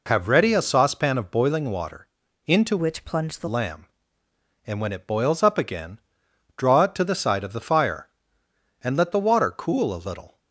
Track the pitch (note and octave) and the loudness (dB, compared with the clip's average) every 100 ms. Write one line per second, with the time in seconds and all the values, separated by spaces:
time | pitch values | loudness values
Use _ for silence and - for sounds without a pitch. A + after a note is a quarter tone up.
0 | - A2 F2+ C#3 A3+ G#3+ - C3+ C#3 - | 2 0 4 4 4 0 2 2 2 2
1 | C#3+ C3 F#2+ A2+ C3 D#3 C#3 F#2 D#2+ - | -2 -2 -2 0 0 0 -4 -4 -6 -10
2 | - _ _ _ - F#3 A3+ G3 E3 - | -20 _ _ _ 0 2 2 0 -2 -4
3 | - E3 D#3+ - - A#2+ G2+ D#2 - _ | -6 -4 -4 -8 -4 -4 -4 -8 -18 _
4 | _ _ _ _ _ _ - G#2 G#2+ F#2 | _ _ _ _ _ _ -8 -4 -4 -6
5 | - G#2+ C3 E3 G#3+ G#3 B2 F2 E2 G#2 | -4 0 0 2 2 2 -6 -8 -10 -14
6 | _ _ _ _ _ - C3 C#3 F#3+ - | _ _ _ _ _ -2 4 4 4 0
7 | F3+ F#3 A#2 G2 G2 A2 - D#3+ B2+ E2 | -4 -2 -2 -2 -4 -10 0 2 2 -4
8 | - _ _ _ _ _ _ _ B2 C#3+ | -14 _ _ _ _ _ _ _ -4 0
9 | F3 G3+ G3+ A#3 G#2 - - C4+ D3+ F2 | 0 0 2 2 0 -2 -4 -2 -2 -4
10 | F2 F2 - _ _ | -8 -10 -14 _ _